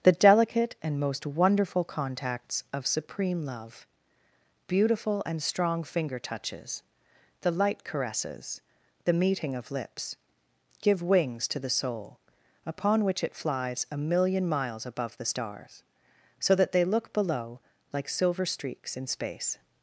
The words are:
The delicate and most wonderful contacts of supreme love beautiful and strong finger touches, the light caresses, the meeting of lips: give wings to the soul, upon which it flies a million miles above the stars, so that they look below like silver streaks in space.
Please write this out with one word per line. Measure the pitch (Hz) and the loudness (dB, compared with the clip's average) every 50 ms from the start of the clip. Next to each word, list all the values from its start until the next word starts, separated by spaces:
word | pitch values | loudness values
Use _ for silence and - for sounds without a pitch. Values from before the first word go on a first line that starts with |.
| - | 8
The | 185 | 6
delicate | 170 - - 202 202 220 233 - - 226 233 233 - _ | 6 10 10 10 10 10 6 2 2 0 0 0 -4 _
and | - 160 147 143 | -4 -4 -2 0
most | 143 143 135 - - | 0 -2 -2 -4 -6
wonderful | 147 139 156 180 190 202 202 202 - - 185 170 | -6 2 4 4 4 6 4 0 0 0 -2 -2
contacts | - - 160 139 131 131 - 143 127 123 123 _ - - - - _ - | 0 -4 -4 -4 -4 -6 -4 -4 -4 -4 -4 _ -8 -8 -8 -6 _ -6
of | 143 135 | -4 -4
supreme | - - 160 156 - - - 196 180 180 170 156 | -2 -4 -4 -6 -6 -6 -4 -2 -2 -2 -2 -4
love | 139 127 113 113 113 - - - _ _ _ _ _ _ _ _ _ _ _ _ _ _ _ _ | -6 -6 -8 -10 -12 -16 -20 -20 _ _ _ _ _ _ _ _ _ _ _ _ _ _ _ _
beautiful | - 180 190 208 220 226 208 - 214 208 202 - | 0 2 4 4 4 2 0 0 -2 -2 -2 -2
and | - 165 160 - | -4 -4 -4 -4
strong | - - - 180 170 170 170 160 | -4 -2 0 0 0 0 -2 -4
finger | - - 175 160 143 131 | -2 -2 -2 -2 -2 -6
touches, | 120 - - 117 107 - - - 82 - - - - _ _ _ _ _ _ _ _ _ _ _ _ | -6 -6 -8 -8 -6 -6 -10 -10 -10 -10 -12 -12 -12 _ _ _ _ _ _ _ _ _ _ _ _
the | - 180 | -2 -2
light | 165 170 202 202 - - _ | 0 2 0 0 0 -4 _
caresses, | - - 147 131 113 - - - 76 73 - - - - - _ _ _ _ _ _ _ _ | -6 -4 -4 -4 -2 -4 -6 -6 -6 -10 -10 -10 -12 -12 -12 _ _ _ _ _ _ _ _
the | _ 180 | _ 0
meeting | 170 170 185 190 190 - - 139 131 | 2 2 2 2 0 0 -2 -4 -4
of | 123 120 - | -6 -6 -6
lips: | 139 135 107 - _ - - - - _ _ _ _ _ _ _ _ _ _ _ _ _ | -6 -6 -6 -6 _ -12 -10 -10 -12 _ _ _ _ _ _ _ _ _ _ _ _ _
give | - 208 202 175 | 2 2 2 2
wings | 175 175 196 185 156 127 120 117 - - | 2 2 4 4 4 0 -4 -6 -6 -6
to | - 139 | -4 -6
the | 135 127 | -4 -2
soul, | - - - 127 120 110 98 104 120 _ _ _ _ _ _ _ _ _ _ | -2 -2 -2 -2 -4 -6 -8 -12 -18 _ _ _ _ _ _ _ _ _ _
upon | 165 - - - 202 214 220 | -10 -8 0 2 2 4 4
which | 214 196 185 - - | 4 2 0 0 -4
it | - - | -4 -6
flies | - - 156 135 131 127 127 127 - - _ | -4 -4 -2 -2 -2 -2 -4 -4 -6 -6 _
a | 147 | -4
million | 143 147 156 170 180 185 185 190 190 185 | -4 -2 2 2 2 4 2 2 0 0
miles | 170 160 143 131 123 113 110 - | 0 0 0 -2 -2 -4 -8 -10
above | 123 117 - 120 113 - | -8 -4 -4 -4 -4 -6
the | _ 117 | _ -6
stars, | - - 131 117 104 101 110 - - - - _ _ _ _ _ _ _ _ _ _ _ _ | -4 -4 -4 -4 -6 -6 -12 -16 -20 -20 -20 _ _ _ _ _ _ _ _ _ _ _ _
so | - - 190 | 2 2 4
that | 180 190 - | 4 4 2
they | - 180 175 | 4 2 2
look | 180 202 233 - - | 4 2 0 -2 -2
below | - 214 202 175 151 123 117 117 120 - _ _ _ _ _ _ | -2 -2 0 0 0 -2 -4 -8 -12 -16 _ _ _ _ _ _
like | - 143 139 - | -6 -6 -4 -4
silver | - - 185 180 175 175 185 | -2 0 2 0 2 0 -2
streaks | 170 - - - 131 - _ - - - | -4 -4 -4 -6 -8 -8 _ -10 -10 -8
in | 127 131 | -8 -6
space. | 127 - _ 123 101 85 - - - - - _ _ _ _ | -6 -6 _ -6 -6 -6 -6 -6 -6 -6 -8 _ _ _ _